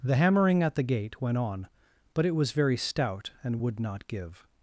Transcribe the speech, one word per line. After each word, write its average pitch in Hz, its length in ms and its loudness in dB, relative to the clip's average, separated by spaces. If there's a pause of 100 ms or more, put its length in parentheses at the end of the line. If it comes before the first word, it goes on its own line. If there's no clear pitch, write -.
The 131 120 2
hammering 185 480 4
at 160 140 0
the 143 80 0
gate 113 380 -2
went 123 160 0
on, 98 300 -4 (460)
but 160 120 0
it 170 100 0
was 151 160 0
very 139 260 2
stout - 540 -4 (120)
and 117 180 -4
would 120 180 -4
not 107 300 -6
give. 90 400 -10 (140)